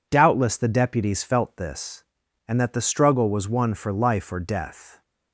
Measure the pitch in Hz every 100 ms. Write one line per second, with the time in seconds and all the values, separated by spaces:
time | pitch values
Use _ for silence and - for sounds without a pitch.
0 | _ 143 156 123 120 - 120 117 123 120
1 | 104 98 - 123 110 - 85 67 - -
2 | _ _ _ _ - 117 123 123 - -
3 | 147 131 110 104 98 120 117 101 107 101
4 | 120 104 - 92 87 101 76 - - -
5 | _ _ _